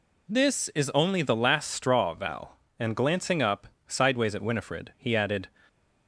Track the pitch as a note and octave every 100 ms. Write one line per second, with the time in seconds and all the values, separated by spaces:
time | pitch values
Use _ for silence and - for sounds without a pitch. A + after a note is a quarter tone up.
0 | _ _ - A#3 C#4 - - D#3 C3+ C#3+
1 | E3+ F#3+ C#3 A2+ A#2+ D3 - - C3 B2
2 | F#2 E2 F#2 C2+ - _ _ _ A2+ A2
3 | C3+ F3+ - F3 A2+ G2+ - _ _ -
4 | C3 B2 A2 G2 G2+ A2+ - E2 F2+ _
5 | A#2+ A2 G2+ G#2 F#2+ _ _ _ _ _